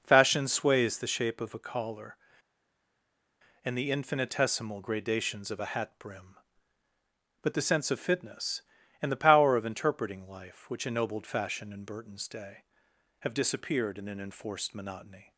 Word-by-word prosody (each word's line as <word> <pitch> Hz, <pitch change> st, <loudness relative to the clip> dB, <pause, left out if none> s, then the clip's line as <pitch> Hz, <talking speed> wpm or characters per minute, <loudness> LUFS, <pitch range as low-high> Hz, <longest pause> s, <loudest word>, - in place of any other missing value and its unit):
Fashion 135 Hz, +1 st, +8 dB
sways 130 Hz, -4 st, +4 dB
the -, -, -6 dB
shape 115 Hz, -1 st, -1 dB
of 110 Hz, -1 st, -6 dB
a 110 Hz, -, -9 dB
collar, 110 Hz, -3 st, -8 dB, 1.5 s
and 125 Hz, -1 st, -3 dB
the 135 Hz, +3 st, -1 dB
infinitesimal 130 Hz, -6 st, 0 dB
gradations 110 Hz, 0 st, -2 dB
of -, -, -7 dB
a -, -, -5 dB
hat -, -, -5 dB
brim; 95 Hz, -2 st, -16 dB, 1.1 s
but -, -, -2 dB
the -, -, +1 dB
sense 155 Hz, -3 st, +2 dB
of -, -, -3 dB
fitness, 180 Hz, 0 st, -2 dB, 0.4 s
and 145 Hz, -2 st, -2 dB
the 135 Hz, +4 st, -4 dB
power 150 Hz, -4 st, +10 dB
of 115 Hz, -2 st, +1 dB
interpreting 110 Hz, -6 st, -3 dB
life, 95 Hz, -2 st, -16 dB
which 125 Hz, -, -5 dB
ennobled 115 Hz, -3 st, -2 dB
fashion 105 Hz, -1 st, -4 dB
in 100 Hz, 0 st, -12 dB
Burton's 105 Hz, -1 st, -7 dB
day, 100 Hz, -3 st, -14 dB, 0.6 s
have -, -, -4 dB
disappeared 105 Hz, -5 st, 0 dB
in 100 Hz, 0 st, -10 dB
an 100 Hz, -1 st, -8 dB
enforced 100 Hz, +1 st, -6 dB
monotony. 95 Hz, -1 st, -12 dB
110 Hz, 150 wpm, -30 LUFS, 100-130 Hz, 1.5 s, power